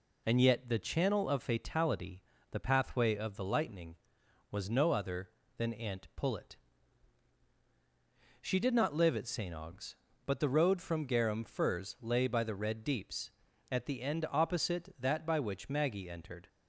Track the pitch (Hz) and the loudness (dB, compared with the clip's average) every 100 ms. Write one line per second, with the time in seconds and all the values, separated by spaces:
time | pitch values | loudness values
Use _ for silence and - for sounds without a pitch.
0 | _ _ - 123 127 127 120 113 - 160 | _ _ 2 6 6 6 0 -2 0 2
1 | 190 208 190 139 - 117 - 160 160 95 | 2 2 2 -2 0 -2 -2 0 2 0
2 | 90 90 _ _ _ 104 - 135 - - | -4 -12 _ _ _ -6 0 0 0 2
3 | 117 104 110 98 95 123 156 98 85 82 | 2 2 -4 -4 -2 0 -2 -8 -12 -14
4 | _ _ _ _ _ 104 95 120 165 117 | _ _ _ _ _ -4 0 2 2 2
5 | 95 90 95 _ _ - 117 113 113 95 | 0 -4 -6 _ _ -4 -4 -2 -6 -6
6 | - - 139 104 - - _ _ _ _ | -10 -4 -2 -2 -8 -20 _ _ _ _
7 | _ _ _ _ _ _ _ _ _ _ | _ _ _ _ _ _ _ _ _ _
8 | _ _ - - - 185 240 240 185 147 | _ _ -20 -12 -2 2 2 2 2 4
9 | 165 117 - - 92 82 80 - - - | 4 4 -4 -6 -4 -6 -8 -10 -14 -16
10 | _ _ - 139 143 143 175 190 - 160 | _ _ -4 0 2 4 4 2 -2 -4
11 | 139 120 113 107 113 - 151 90 98 - | 0 2 2 0 -4 -2 0 0 -4 -10
12 | 117 120 127 117 110 98 107 110 110 123 | -2 0 2 0 0 -2 -2 -2 -2 -4
13 | - - - _ _ _ _ 127 - 127 | -4 -10 -10 _ _ _ _ -4 -2 -4
14 | 131 160 156 147 160 170 - 175 - - | -2 -2 0 0 2 0 0 -2 -4 -4
15 | 127 160 160 160 113 98 - 143 147 104 | -2 0 0 0 0 -4 -4 0 0 -2
16 | 87 87 - 85 - _ | -6 -10 -10 -12 -14 _